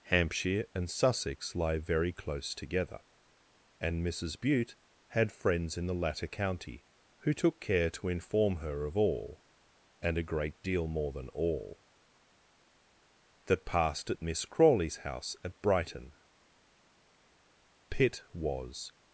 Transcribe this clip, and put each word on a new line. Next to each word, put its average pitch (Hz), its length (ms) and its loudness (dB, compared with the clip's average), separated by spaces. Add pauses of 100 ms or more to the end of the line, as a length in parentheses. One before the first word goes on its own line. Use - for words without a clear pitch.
Hampshire 90 600 2 (100)
and 90 140 -2
Sussex - 640 -2
lie 80 220 2
very 80 340 0
close - 440 -6
together, 87 460 -4 (800)
and 85 240 -2
Missus 85 320 -4
Bute 127 400 0 (320)
had 113 240 2
friends 85 460 0
in 87 100 -2
the 90 80 -2
latter 85 320 -2
county 92 580 -6 (340)
who 151 140 0
took - 280 0
care 85 300 2
to - 180 -4
inform 92 480 2
her 73 280 -4
of 78 120 -2
all, 80 460 0 (580)
and 85 160 0
a 85 60 0
great 78 400 -2
deal 90 240 0
more 78 240 -2
than 67 180 -8
all, 73 520 -2 (1600)
that - 200 2
passed 80 440 0
at 98 140 -4
Miss 82 220 -4
Crawley's 117 520 4
house - 460 -8
at - 180 -10
Brighton. 82 520 0 (1800)
Pitt - 340 0 (100)
was 65 580 -6 (240)